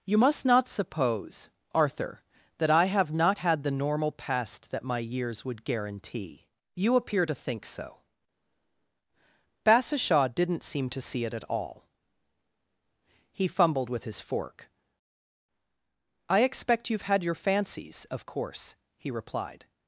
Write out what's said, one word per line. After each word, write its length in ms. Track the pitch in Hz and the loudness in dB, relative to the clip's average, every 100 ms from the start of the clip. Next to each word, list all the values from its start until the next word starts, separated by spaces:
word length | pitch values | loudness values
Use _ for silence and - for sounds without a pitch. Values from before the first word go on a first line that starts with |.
You 120 | - 214 | 2 4
must 280 | 254 294 | 4 2
not 220 | 262 247 247 | 4 4 4
suppose, 800 | - 180 160 123 110 82 - - _ _ | -6 -4 0 0 0 -6 -16 -20 _ _
Arthur, 460 | 160 147 - - - _ _ _ - | 2 2 0 -6 -6 _ _ _ -2
that 140 | 156 | 2
I 140 | 156 | 4
have 260 | 185 202 156 | 4 2 0
not 280 | 160 165 202 | 2 2 2
had 280 | 175 160 | 0 0
the 60 | 143 | 0
normal 400 | 139 143 151 151 | -2 0 0 -2
past 600 | - - 127 117 - - | -4 -4 -2 -2 -12 -8
that 140 | 120 | -6
my 140 | 131 120 | -2 -4
years 460 | 117 127 123 113 | -2 -4 -4 -4
would 200 | 131 117 | -8 -6
guarantee. 840 | - 117 104 101 - 120 92 73 _ _ _ | -4 -2 -4 -8 -8 -8 -8 -12 _ _ _
You 200 | - 202 | -2 2
appear 320 | 254 247 202 170 | 2 2 0 0
to 80 | |
think 320 | 143 - 113 - | -2 -4 -6 -8
so." 300 | - 67 - _ _ _ _ _ _ _ _ _ _ _ _ _ _ _ _ | -12 -12 -12 _ _ _ _ _ _ _ _ _ _ _ _ _ _ _ _
Bassishaw 680 | - 233 - 285 - 156 131 | 6 6 4 -4 4 4 4
didn't 280 | 120 175 175 | 2 0 0
seem 260 | - 143 127 | -4 -4 -2
to 100 | 135 | -4
see 240 | - 127 | -6 -4
it 100 | 113 | -2
at 80 | 113 | -4
all. 400 | - 113 78 - _ _ _ _ _ _ _ _ _ _ _ _ _ _ _ | -4 -4 -4 -12 _ _ _ _ _ _ _ _ _ _ _ _ _ _ _
He 180 | - 185 | -2 -2
fumbled 400 | - 170 139 123 | 4 2 2 -2
with 160 | 123 | -4
his 160 | 117 - | -6 -10
fork. 480 | - 120 73 - - _ _ _ _ _ _ _ _ _ _ _ _ _ _ _ - | -4 -4 -4 -12 -20 _ _ _ _ _ _ _ _ _ _ _ _ _ _ _ 0
"I 140 | 196 | 2
expect 460 | 254 - - 233 - | 2 0 0 0 0
you've 220 | 220 - | -4 0
had 140 | 196 | 0
your 100 | 170 | 0
fancies, 680 | 165 - 196 202 - 78 - | -2 0 0 -2 -8 -12 -16
of 200 | - - | -10 -10
course," 520 | - 147 101 - - - _ _ | -6 -6 -6 -8 -16 -20 _ _
he 140 | 143 | -6
replied. 560 | 117 - 123 95 - - _ | -6 -6 -6 -6 -12 -20 _